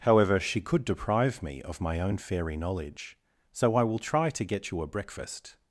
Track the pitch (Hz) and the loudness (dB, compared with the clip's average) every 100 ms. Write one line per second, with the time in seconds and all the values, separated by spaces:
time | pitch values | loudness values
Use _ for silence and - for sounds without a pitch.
0 | 120 110 98 98 - 113 - 170 120 90 | 8 8 8 4 2 -4 0 -2 0 -4
1 | - 110 131 - 76 67 - 80 82 82 | 0 2 2 -2 -8 -8 -10 -4 -2 0
2 | 92 - - 90 82 78 85 92 73 73 | 0 -2 -4 -4 -2 -4 -4 -4 -6 -12
3 | - - _ _ _ - 120 117 117 113 | -16 -18 _ _ _ 0 2 4 2 0
4 | - 151 160 - 101 98 - 87 78 104 | 0 0 0 -2 -2 -4 -2 -4 -4 -6
5 | 95 - - - - - _ | -8 -12 -12 -12 -18 -20 _